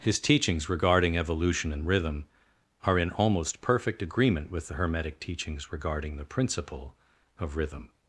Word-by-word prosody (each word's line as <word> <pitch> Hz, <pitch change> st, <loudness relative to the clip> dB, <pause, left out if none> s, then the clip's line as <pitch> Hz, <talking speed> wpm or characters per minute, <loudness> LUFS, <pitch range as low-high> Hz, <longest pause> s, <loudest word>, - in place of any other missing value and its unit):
His 105 Hz, -1 st, +2 dB
teachings 95 Hz, -, +4 dB
regarding 90 Hz, -1 st, +4 dB
Evolution 85 Hz, 0 st, 0 dB
and 75 Hz, +1 st, -6 dB
Rhythm 80 Hz, -5 st, 0 dB, 0.6 s
are 95 Hz, -1 st, +3 dB
in 85 Hz, 0 st, +2 dB
almost 100 Hz, -6 st, +1 dB
perfect 120 Hz, -3 st, +1 dB
agreement 115 Hz, -, +2 dB
with -, -, -7 dB
the -, -, -9 dB
Hermetic 80 Hz, -3 st, -2 dB
Teachings 80 Hz, -5 st, -7 dB
regarding 75 Hz, -2 st, -5 dB
the 75 Hz, -, -10 dB
Principle 130 Hz, -, -4 dB, 0.4 s
of 80 Hz, -1 st, -6 dB
Rhythm. 75 Hz, -1 st, -5 dB
85 Hz, 150 wpm, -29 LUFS, 75-95 Hz, 0.6 s, teachings